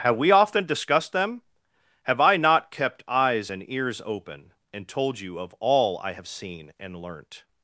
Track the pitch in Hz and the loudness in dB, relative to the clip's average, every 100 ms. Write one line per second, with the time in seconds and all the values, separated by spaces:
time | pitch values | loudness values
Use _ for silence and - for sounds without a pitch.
0 | 123 113 160 196 208 214 170 151 - 139 | 2 2 6 6 6 2 0 -4 2 0
1 | - 185 202 240 _ _ _ _ _ _ | 2 -2 -2 -4 _ _ _ _ _ _
2 | - 127 156 190 156 160 - - 135 - | -2 4 4 6 4 4 2 -4 -4 -4
3 | - 127 131 117 98 95 - 131 127 104 | -4 2 2 0 -4 -10 -8 -6 -4 -6
4 | - 104 85 71 76 _ _ 104 98 139 | -8 -8 -8 -16 -18 _ _ -16 -10 -4
5 | 135 113 98 85 90 - 117 135 110 90 | -4 -4 -10 -10 -12 -6 2 2 2 -2
6 | 98 90 87 - 98 85 80 _ 95 90 | -8 -10 -14 -14 -12 -12 -16 _ -14 -12
7 | 87 80 - - _ _ | -12 -14 -18 -20 _ _